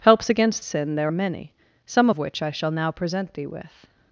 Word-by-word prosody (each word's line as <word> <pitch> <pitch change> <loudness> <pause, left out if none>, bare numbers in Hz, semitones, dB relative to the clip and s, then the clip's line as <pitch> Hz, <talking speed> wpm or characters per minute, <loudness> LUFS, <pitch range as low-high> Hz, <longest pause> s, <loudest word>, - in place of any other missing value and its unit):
Helps 225 +1 +7
against 225 -1 +2
sin 150 +1 -3
there 150 +1 0
many, 170 -4 -4 0.3
some 240 -1 +5
of 220 - +3
which 145 +2 -5
I 155 -1 -2
shall 155 +2 -3
now 160 0 -1
present 180 +3 -4
thee 145 -1 -8
with. - - -15
165 Hz, 205 wpm, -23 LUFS, 150-210 Hz, 0.3 s, Helps